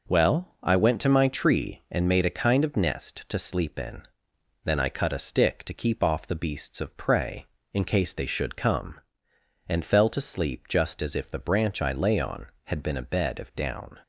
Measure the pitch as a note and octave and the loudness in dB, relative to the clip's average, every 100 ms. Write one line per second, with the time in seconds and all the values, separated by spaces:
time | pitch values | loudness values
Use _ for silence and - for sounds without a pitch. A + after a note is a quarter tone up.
0 | - F2+ E2 D3 F3+ _ - F#2+ A2 A#2+ | 2 4 6 4 -2 _ 2 4 4 4
1 | C3+ C3+ C3+ - E3+ F2+ - - _ E2+ | 4 4 4 2 2 2 -2 -10 _ 0
2 | F2+ F#2 F2 - A#2+ C3 D3+ A2+ E2 - | 2 2 2 0 2 2 2 0 0 -2
3 | - - - F#2+ - F2+ D#2 - A#1 - | -8 -12 -6 -4 -2 -2 -2 -4 -8 -10
4 | - _ _ _ _ _ - D2 C2+ - | -18 _ _ _ _ _ -2 0 0 -2
5 | - C2+ - - G#2+ - - F2+ A#2 A2+ | -2 0 -2 2 2 0 -12 -4 -2 0
6 | E2+ D#2 - E2 D#2 D2+ - - D2+ - | 0 0 -4 -4 -4 -4 -6 -6 -6 -6
7 | - A#2 A#1 - - _ _ G2+ F#2 G#2 | 0 0 0 -10 -16 _ _ -4 0 0
8 | F2+ - C2+ - D2 - A#2+ D2+ E2+ - | 0 -2 -4 -2 -4 -2 -2 -2 -6 -16
9 | _ _ _ _ _ _ - E2+ - G#2 | _ _ _ _ _ _ -4 -4 2 4
10 | A2 - - - D#2 B1 - F2 D#2+ - | 4 0 -4 -2 -2 -4 -2 0 0 -2
11 | D2 C#2+ - D2 - G2+ G#2+ - C#2 C2+ | -2 -4 -4 -8 -2 0 0 -2 -4 0
12 | F#2+ G2+ A#1+ - - _ - D#2 D2+ C#2 | 0 0 -2 -8 -14 _ -6 -4 -2 -4
13 | B1+ F2+ D2 - - - C#2+ G#1+ - - | -2 -2 -2 -4 -10 -6 -6 -6 -12 -18